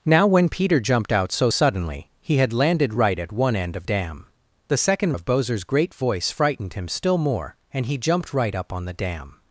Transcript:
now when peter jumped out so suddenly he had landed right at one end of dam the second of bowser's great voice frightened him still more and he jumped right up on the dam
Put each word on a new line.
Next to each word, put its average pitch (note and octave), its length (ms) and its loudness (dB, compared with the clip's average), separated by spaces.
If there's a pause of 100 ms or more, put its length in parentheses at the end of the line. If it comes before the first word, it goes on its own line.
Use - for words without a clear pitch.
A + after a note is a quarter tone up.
now D#3+ 200 6
when F#3 240 4
peter F3 300 2
jumped A#2 320 0
out F#2+ 200 2
so A#2+ 200 2
suddenly F2+ 600 0 (120)
he D3+ 160 0
had B2+ 160 2
landed C#3 420 2
right G#2 240 2
at E2+ 140 -6
one A#2+ 240 0
end F2 180 -2
of F2 80 -6
dam F2 440 -4 (420)
the C#3+ 80 2
second F#3+ 380 0
of E2+ 120 -4
bowser's A#2+ 400 0
great D3+ 300 0
voice A2+ 380 -2
frightened C3+ 420 -2
him F2+ 140 -6
still F#3 300 0
more A#2+ 380 -2 (160)
and C3 140 -2
he C#3 100 -4
jumped D#3+ 380 -2
right A2+ 220 0
up F#2 180 -6
on F2+ 120 -4
the F2+ 80 -6
dam D#2+ 420 -6 (140)